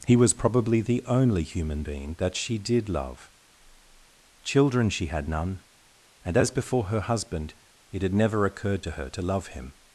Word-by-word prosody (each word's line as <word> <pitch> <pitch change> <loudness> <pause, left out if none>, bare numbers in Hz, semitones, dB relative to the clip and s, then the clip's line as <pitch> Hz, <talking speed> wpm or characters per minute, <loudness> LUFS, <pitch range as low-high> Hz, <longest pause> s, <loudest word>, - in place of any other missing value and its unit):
He 120 - +9
was 120 -1 +7
probably 115 -1 +2
the 120 +2 0
only 125 -8 +3
human 75 -3 -5
being 75 +1 -8
that 90 -1 -1
she 115 +5 -2
did 115 +1 0
love. 65 -8 -6 1.1
Children 135 -5 +4
she 95 -2 -1
had 80 -2 -5
none; 85 +4 -4 0.6
and - - -1
as - - +5
before 125 -3 -1
her 110 +3 -1
husband, 95 -8 -4 0.4
it 95 0 -6
had 95 0 0
never 110 0 +3
occurred 100 -1 -3
to - - -7
her - - -9
to - - -8
love 95 +2 -2
him. 65 +2 -14
100 Hz, 175 wpm, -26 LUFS, 80-115 Hz, 1.1 s, He